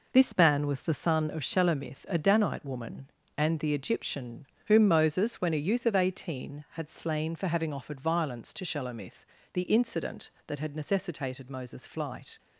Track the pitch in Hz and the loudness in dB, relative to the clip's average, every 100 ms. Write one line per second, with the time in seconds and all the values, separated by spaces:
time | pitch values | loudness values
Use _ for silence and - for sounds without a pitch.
0 | _ 254 262 - 165 143 147 139 - 151 | _ 4 4 6 6 6 0 -2 -2 0
1 | 175 160 156 160 - 190 180 147 131 135 | 2 2 2 -2 -2 2 2 2 -4 -12
2 | - 175 196 214 175 131 139 127 117 185 | -4 0 4 4 2 -2 -6 -6 -6 -10
3 | 135 _ _ - 156 160 151 147 - 233 | -14 _ _ -2 0 0 0 -2 -2 -4
4 | - 143 123 113 - _ - 214 208 160 | -4 -8 -8 -12 -16 _ 4 6 8 6
5 | 156 185 226 - 175 160 151 240 226 196 | 4 2 -2 0 -2 0 0 0 2 2
6 | 185 185 - 131 135 147 - - 156 - | 0 -2 -8 -8 -8 -10 -10 -8 -8 -6
7 | 165 151 160 165 180 160 156 143 - 139 | -4 -2 -2 -2 -2 0 -2 -4 -8 -4
8 | 151 170 151 120 - - - 147 127 117 | 0 2 0 -4 -8 -8 -4 -4 -4 -6
9 | 95 - _ _ _ - 180 220 240 165 | -10 -14 _ _ _ -4 2 2 2 -2
10 | 123 107 - _ - 143 151 147 147 190 | -4 -8 -12 _ -8 -6 -4 -6 -2 -2
11 | - 156 135 127 127 135 123 131 - - | -2 -4 -6 -6 -8 -8 -8 -10 -10 -6
12 | 143 120 - - _ | -6 -6 -12 -18 _